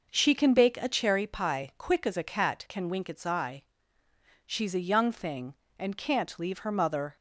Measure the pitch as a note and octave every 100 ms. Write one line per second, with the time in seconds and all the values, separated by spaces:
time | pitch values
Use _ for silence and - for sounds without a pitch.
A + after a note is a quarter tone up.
0 | _ - - C4+ C#4+ B3+ A#3+ - B3+ -
1 | A3 G3 G#3 - F3 C3+ C#3 _ - F4
2 | A3+ F3+ D#3+ G#3+ F3 - - G#3 F3 F#3+
3 | F3+ D3+ F3 F3 B2+ C#3 _ _ _ _
4 | _ _ _ _ - - G#3+ F3+ F3 G#3
5 | A#3 - E3+ C#3 B2+ - _ - G3 G3+
6 | - C4 E3+ - F3 F#3 - G#3 E3 D3+
7 | C#3+ -